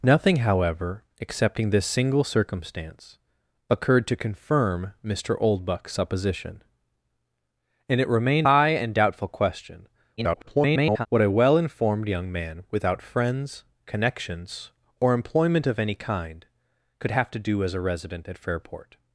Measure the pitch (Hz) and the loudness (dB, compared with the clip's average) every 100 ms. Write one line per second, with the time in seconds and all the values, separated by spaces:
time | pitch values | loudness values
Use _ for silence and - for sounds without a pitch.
0 | 127 151 196 165 117 95 87 85 90 95 | 4 4 4 2 2 2 2 -2 -6 -8
1 | _ _ - - 110 - 110 101 - - | _ _ -12 -2 0 0 2 2 2 0
2 | 131 139 143 113 104 95 - - 80 - | 2 0 2 0 0 -4 -8 -10 -12 -14
3 | - - _ _ _ _ _ - - 127 | -20 -20 _ _ _ _ _ -2 4 2
4 | 113 123 113 104 - 151 107 87 92 - | 2 -4 -4 -8 -2 2 2 -2 -6 -10
5 | 107 101 - 113 110 98 92 87 - - | -6 -6 -4 0 2 0 -2 -6 -6 -4
6 | 90 95 98 92 82 - _ _ _ _ | -2 -2 -2 -2 -10 -14 _ _ _ _
7 | _ _ _ _ _ _ _ _ - 127 | _ _ _ _ _ _ _ _ -2 0
8 | 131 117 123 151 147 143 151 156 113 107 | 2 2 2 2 4 4 4 0 0 2
9 | 107 - 98 - 98 - - 87 95 _ | 2 2 -10 0 -2 -2 -16 -20 -20 _
10 | _ - 113 85 - 143 147 151 151 110 | _ -4 -2 -2 -2 0 2 2 2 0
11 | 120 117 104 101 127 160 165 - 110 107 | 0 2 4 4 4 4 0 -2 -2 0
12 | 107 90 92 87 82 82 - 104 92 90 | -2 -4 -4 -6 -6 -10 -6 -2 -2 -2
13 | - 123 120 131 139 - _ _ - 107 | -4 -2 -2 -2 -6 -12 _ _ -10 -2
14 | 117 - - 85 90 - - _ _ _ | -2 -4 -10 -10 -12 -14 -16 _ _ _
15 | 127 123 - 160 165 170 143 120 107 101 | 2 2 0 0 2 2 0 -2 -4 -4
16 | - 98 82 82 _ _ _ _ _ _ | -4 -6 -6 -14 _ _ _ _ _ _
17 | - 113 120 113 107 104 95 92 92 87 | -4 -2 -4 -6 -2 -2 -2 -2 -4 -4
18 | 87 87 87 92 - 82 - 85 - _ | -8 -12 -12 -12 -8 -8 -8 -18 -18 _
19 | _ | _